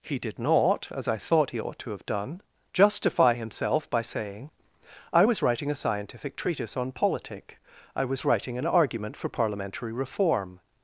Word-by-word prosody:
He - - -3
did - - -7
not, - - +3
as - - -5
I 110 - +1
thought 155 +4 +2
he 120 - -4
ought - - -6
to 115 - -7
have 100 - -9
done, 130 - -4 0.3
justify 195 - +5
himself 115 +6 -2
by 115 - +1
saying, 110 +2 -6 0.6
"I 170 +3 +8
was 230 0 +3
writing 120 +4 +1
a 145 - -1
scientific 105 +5 -4
treatise 165 -5 -3
on 125 +1 -2
politic, 125 - -3 0.4
I 135 - +1
was 130 0 -3
writing 125 -1 +1
an - - -2
argument 115 - +2
for - - -4
parliamentary 105 +1 -3
reform." 125 - -1
125 Hz, 170 wpm, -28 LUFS, 110-145 Hz, 0.6 s, I